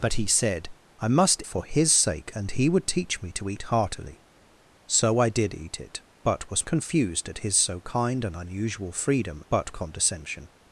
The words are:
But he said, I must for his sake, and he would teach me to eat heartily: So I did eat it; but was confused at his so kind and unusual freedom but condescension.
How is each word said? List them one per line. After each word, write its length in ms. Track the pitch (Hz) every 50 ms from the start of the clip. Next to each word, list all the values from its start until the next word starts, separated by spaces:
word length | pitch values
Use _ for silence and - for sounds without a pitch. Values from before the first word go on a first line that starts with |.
But 120 | - 113 -
he 120 | - 107
said, 460 | - - - 127 107 92 82 - - - _ _ _ _ -
I 80 | -
must 360 | 113 123 156 190 185 - - -
for 200 | - - 95 -
his 280 | - - 143 165 156
sake, 380 | - - - - 80 76 - - -
and 160 | 110 98 95
he 180 | - - 127 156
would 180 | 175 190 -
teach 360 | - - 180 180 - - -
me 100 | - 90
to 160 | - - 101 98
eat 160 | 101 - -
heartily: 580 | - 120 113 104 95 - - 80 67 73 - _ _ _ - - _ _ _ _ _ _ _ _
So 320 | - - - - 113 110 120
I 120 | 120 117
did 240 | 107 117 107 98 -
eat 260 | - 80 82 - -
it; 220 | - - - - - _ _ _
but 260 | _ 120 95 - - -
was 160 | 98 - -
confused 640 | - 175 156 - - - 160 123 90 82 - -
at 120 | - 95 -
his 160 | - 107 95
so 240 | - - - 92 90
kind 440 | - - - 120 120 120 127 131 113
and 120 | 98 82
unusual 560 | 87 87 87 92 98 107 113 98 - 98 87
freedom 500 | 82 - - - 143 131 107 87 76 76 - -
but 260 | 123 101 - -
condescension. 760 | - - 90 80 - 87 - - 98 78 73 - - - - - _ _ _ _